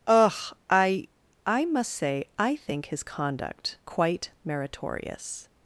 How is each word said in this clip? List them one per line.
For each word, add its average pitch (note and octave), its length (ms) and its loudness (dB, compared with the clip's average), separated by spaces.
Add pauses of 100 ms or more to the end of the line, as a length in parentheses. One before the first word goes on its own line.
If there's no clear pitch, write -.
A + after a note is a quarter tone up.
Ugh A3 480 6 (140)
I F#3+ 380 4 (380)
I B3+ 200 2
must D4 260 0
say C#3 340 -2 (120)
I B3 180 0
think D3 320 -6
his - 160 -6
conduct - 840 -6
quite F3 460 -2 (120)
meritorious. - 1040 -8 (160)